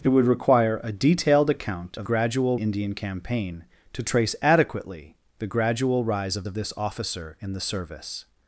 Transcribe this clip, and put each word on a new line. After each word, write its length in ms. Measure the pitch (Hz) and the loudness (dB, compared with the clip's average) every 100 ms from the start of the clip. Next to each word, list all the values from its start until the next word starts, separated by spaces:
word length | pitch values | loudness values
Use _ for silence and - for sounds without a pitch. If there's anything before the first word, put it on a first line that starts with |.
It 60 | 135 | 6
would 160 | 131 | 4
require 560 | 120 123 - 123 113 110 | 4 2 6 6 4 -2
a 80 | 117 | -6
detailed 580 | 101 139 175 - 147 147 | 0 2 4 4 4 4
account 480 | - - 87 90 | 0 -4 -8 -8
of 120 | - | -10
gradual 560 | 101 113 117 127 127 123 | -2 0 0 0 0 0
Indian 340 | 107 101 101 | 0 -2 -4
campaign 720 | 98 101 95 90 120 92 85 - _ _ | -6 -8 -8 -4 -4 -4 -10 -16 _ _
to 100 | - | -10
trace 320 | 117 123 113 - | 0 2 0 0
adequately 720 | 147 165 - 107 - 82 71 _ _ _ | 4 4 4 -4 -10 -14 -16 _ _ _
the 100 | 104 | -4
gradual 560 | 113 113 117 131 127 | 0 0 0 0 2
rise 320 | 113 101 98 101 | 0 -2 -2 -6
of 100 | |
of 100 | 95 | -6
this 200 | 98 104 - | -6 -8 -4
officer 640 | 104 - 110 92 80 78 | -6 -4 -8 -8 -12 -12
in 140 | 98 | -8
the 60 | 95 | -6
service. 640 | - 98 82 78 - - - _ | -6 -6 -8 -12 -14 -16 -16 _